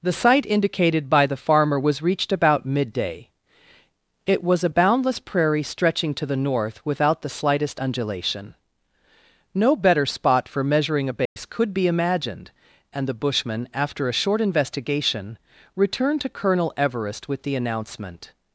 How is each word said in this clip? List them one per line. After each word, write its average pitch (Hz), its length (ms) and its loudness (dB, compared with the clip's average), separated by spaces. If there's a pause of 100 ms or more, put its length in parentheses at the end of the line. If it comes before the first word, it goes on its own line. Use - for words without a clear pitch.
The 175 100 0
site 254 340 4
indicated 170 640 0
by 143 160 6
the 135 100 -4
farmer 151 420 2
was 143 220 0
reached 180 300 -2
about 160 340 4
midday. 120 640 -4 (960)
It - 180 2
was 175 200 2
a 175 60 2
boundless 233 520 2
prairie 151 440 0
stretching 160 500 0
to - 120 -4
the 135 120 -2
north 127 480 -2
without 147 360 0
the 143 60 -8
slightest 143 540 -2
undulation. 107 760 -4 (1000)
No 240 200 4
better 165 300 4
spot 127 420 2
for 135 160 -4
measuring 147 460 0
a 127 40 -4
base - 340 -6
could 220 260 -2
be 185 160 0
imagined, 170 640 -2 (400)
and 139 160 -4
the 127 60 -2
bushman, 120 600 -4
after 135 360 -2
a - 80 -4
short 214 240 0
investigation, 143 960 -2 (380)
returned 254 460 0
to 262 80 -6
Colonel 180 480 0
Everest 120 520 -2
with 135 140 -4
the 139 120 -2
announcement 110 760 -6 (200)